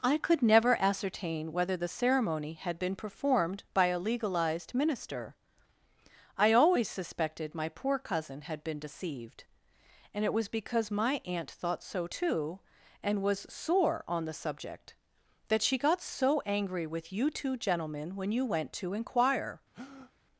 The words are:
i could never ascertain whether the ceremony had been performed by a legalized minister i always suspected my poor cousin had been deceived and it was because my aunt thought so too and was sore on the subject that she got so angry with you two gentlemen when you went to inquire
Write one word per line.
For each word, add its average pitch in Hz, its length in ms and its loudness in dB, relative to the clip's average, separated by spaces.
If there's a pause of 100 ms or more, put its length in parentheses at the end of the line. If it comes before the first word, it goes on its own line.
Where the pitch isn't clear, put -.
i 269 140 2
could 330 240 2
never 226 400 6
ascertain 170 680 -2
whether 175 260 0
the 170 100 -2
ceremony 180 640 0
had 170 260 -4
been 185 160 -2
performed 202 760 0
by 180 160 4
a 180 120 0
legalized 180 760 0
minister 240 600 -2 (1000)
i 214 180 6
always 262 360 6
suspected 160 640 -4
my 160 160 -2
poor 269 300 -2
cousin 156 420 -4
had 151 220 -6
been 156 160 -4
deceived 143 640 -8 (680)
and 214 140 -2
it 180 80 2
was 208 140 0
because 226 420 -2
my 226 340 0
aunt 175 280 -4
thought - 320 -4
so 175 240 -4
too 180 540 -2 (440)
and 202 180 0
was 196 300 0
sore 311 560 2
on 170 160 -2
the 160 80 -4
subject - 640 -8 (560)
that 220 120 2
she 262 160 0
got 302 240 2
so 277 440 0
angry 190 400 -2
with 160 260 -6
you 240 180 0
two 262 280 -4
gentlemen 165 580 -2
when 196 160 -2
you 254 140 0
went 160 280 -2
to 180 200 -4
inquire 233 680 0 (800)